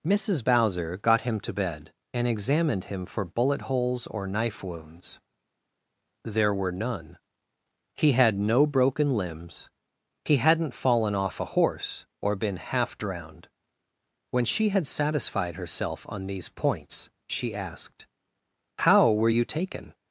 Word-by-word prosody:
Missus 195 Hz, -2 st, +2 dB
Bowser 105 Hz, -8 st, +2 dB
got 115 Hz, +3 st, +3 dB
him 115 Hz, -5 st, -2 dB
to -, -, -3 dB
bed 90 Hz, -6 st, -4 dB, 0.2 s
and 120 Hz, 0 st, 0 dB
examined 120 Hz, -, +1 dB
him 95 Hz, -2 st, -6 dB
for 100 Hz, +1 st, -4 dB
bullet 125 Hz, +11 st, 0 dB
holes 125 Hz, -2 st, -1 dB
or 100 Hz, -3 st, -5 dB
knife 105 Hz, +2 st, -3 dB
wounds. 85 Hz, -1 st, -10 dB, 1.0 s
There 105 Hz, -2 st, +1 dB
were 95 Hz, -2 st, -1 dB
none. 90 Hz, -5 st, -5 dB, 0.8 s
He 150 Hz, -2 st, +4 dB
had 115 Hz, -5 st, +4 dB
no 115 Hz, +8 st, +4 dB
broken 140 Hz, +1 st, +2 dB
limbs. 85 Hz, -, -4 dB, 0.6 s
He 150 Hz, -, +4 dB
hadn't 160 Hz, +1 st, +3 dB
fallen 115 Hz, -5 st, +2 dB
off 95 Hz, -1 st, -2 dB
a -, -, -5 dB
horse -, -, 0 dB, 0.2 s
or 105 Hz, +1 st, +1 dB
been 100 Hz, -1 st, -2 dB
half -, -, -2 dB
drowned. -, -, -8 dB, 0.8 s
When 125 Hz, -1 st, +1 dB
she 215 Hz, -, +3 dB
had 195 Hz, -5 st, +1 dB
satisfied 105 Hz, -, -1 dB
herself -, -, -3 dB
on 95 Hz, -2 st, -6 dB
these 95 Hz, -2 st, -5 dB
points, -, -, -3 dB, 0.2 s
she -, -, -3 dB
asked: -, -, -7 dB, 0.7 s
"How 115 Hz, -, +6 dB
were 110 Hz, +2 st, +3 dB
you 120 Hz, +1 st, +3 dB
taken?" 180 Hz, -, -5 dB
110 Hz, 140 wpm, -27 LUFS, 95-130 Hz, 1.0 s, How